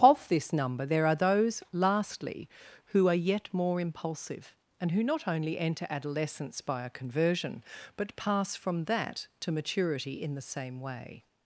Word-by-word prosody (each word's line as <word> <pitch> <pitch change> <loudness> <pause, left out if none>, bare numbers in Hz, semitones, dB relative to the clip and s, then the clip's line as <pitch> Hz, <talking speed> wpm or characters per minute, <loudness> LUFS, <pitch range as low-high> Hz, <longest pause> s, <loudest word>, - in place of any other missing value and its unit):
Of 275 +3 +10
this 165 -5 +2
number 135 -4 0
there 155 +2 +3
are 155 0 +6
those, 200 +6 +4
lastly, 195 +3 0 0.4
who 195 -3 +5
are 175 - +5
yet 195 +4 +1
more 180 -1 +1
impulsive, 165 -2 -6 0.2
and 175 -2 0
who 205 +6 +3
not 300 -1 0
only 160 -1 -1
enter 165 +1 -1
adolescence 150 0 -3
by 130 -4 -3
a 125 - -7
conversion, 160 +8 0 0.3
but 205 +2 -4
pass 200 -2 0
from 170 -3 -2
that 225 +2 -1
to 175 - -2
maturity 150 -3 -1
in 155 -2 -4
the 140 - -6
same 130 -1 -7
way. 130 -3 -10
165 Hz, 160 wpm, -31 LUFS, 145-190 Hz, 0.4 s, Of